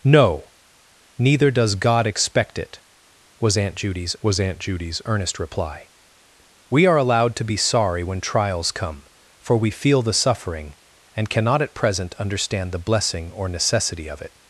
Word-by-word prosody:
"No! 140 -3 +5 0.7
neither 140 +3 +5
does 115 -5 +2
God 115 +3 +2
expect 105 - 0
it!" - - -9 0.6
was 110 -4 +3
Aunt 100 -2 -1
Judy's 90 -4 -4
was 105 -3 +1
Aunt 95 -4 -2
Judy's 85 -3 -6
earnest 100 -6 -2
reply. - - -7 0.8
"We 150 +9 +6
are 175 -3 +6
allowed 120 -4 +3
to - - -3
be 110 -1 -3
sorry 95 -4 +2
when 95 +1 -6
trials 95 -4 0
come, 75 -2 -8 0.3
for 120 - +1
we 110 -1 0
feel 140 0 +3
the 110 -1 -1
suffering, 85 - -1 0.4
and 110 0 -3
cannot 115 +7 +2
at 150 - -3
present 95 -3 -2
understand 100 -1 -3
the 90 - -6
blessing 90 -3 -1
or 95 -3 -6
necessity 85 -2 0
of 75 -1 -12
it. - - -14
105 Hz, 160 wpm, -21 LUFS, 90-115 Hz, 0.8 s, We